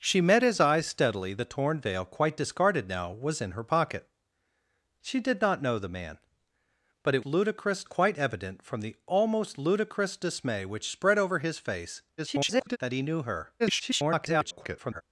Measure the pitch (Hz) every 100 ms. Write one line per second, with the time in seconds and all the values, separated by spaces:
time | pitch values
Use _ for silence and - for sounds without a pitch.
0 | - 190 175 226 247 196 147 156 156 -
1 | 131 101 95 98 - - 139 156 110 92
2 | 92 - 151 151 143 - 190 170 95 92
3 | 87 104 139 151 101 82 117 165 156 92
4 | - _ _ _ _ _ _ _ _ _
5 | - 262 247 208 208 170 135 113 95 90
6 | 82 78 _ _ _ _ _ _ _ _
7 | - 135 139 160 208 - 202 190 - -
8 | 196 170 139 107 95 95 - 117 107 -
9 | - 185 220 220 214 - 147 202 214 -
10 | 196 - 175 - 127 104 95 104 - -
11 | 190 208 190 180 160 156 - 92 85 -
12 | _ - 151 143 143 233 - 240 127 131
13 | 139 165 117 87 - _ 226 - - -
14 | 147 160 151 160 - - - - 123 -
15 | _